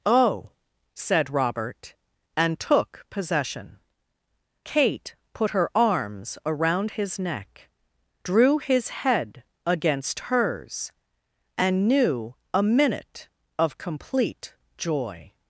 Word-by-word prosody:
"Oh," 245 +5 +4 0.4
said 150 -4 +1
Robert, 120 -4 -3 0.4
and 165 0 +2
took 290 - +1
possession. 170 -8 -3 0.8
Kate 300 -2 +1 0.2
put 215 -3 0
her 185 -4 +1
arms 125 - +1
around 165 +7 +1
his 200 -3 -4
neck, 160 - -7 0.5
drew 245 +10 +5
his 260 -4 +1
head 130 - -1 0.2
against 155 -6 0
hers, 250 -2 -1 0.6
and 185 +2 +2
knew 130 - +2 0.2
a 190 - +3
minute 245 +8 +1 0.3
of 160 -3 +1
complete 185 - -3 0.2
joy. 125 - -4
175 Hz, 95 wpm, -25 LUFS, 140-225 Hz, 0.8 s, drew